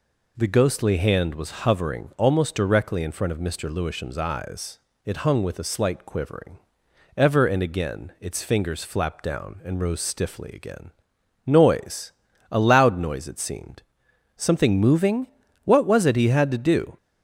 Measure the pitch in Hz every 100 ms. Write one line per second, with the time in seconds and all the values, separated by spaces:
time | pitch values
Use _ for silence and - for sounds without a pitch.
0 | _ _ _ - 113 120 139 - 110 92
1 | 107 95 85 73 78 - 120 95 82 60
2 | 50 - 120 156 151 - 98 107 - 95
3 | 80 - 92 80 87 - 80 80 85 -
4 | 64 67 80 67 - - - - _ _
5 | - 95 151 135 92 82 82 - 101 -
6 | - 85 69 - - 98 _ _ _ _
7 | _ - 143 147 127 95 87 90 80 52
8 | 87 _ 92 - - 110 87 78 - 98
9 | 80 - 82 64 50 95 90 92 87 82
10 | - - 87 - - - 50 50 - _
11 | _ _ _ _ - 151 147 80 - -
12 | - _ _ _ _ 113 113 127 131 90
13 | 82 69 73 - - 67 - - _ _
14 | _ _ _ _ - 170 131 98 113 165
15 | 196 226 262 _ _ _ - 269 185 226
16 | 165 120 117 139 143 123 135 156 - -
17 | _ _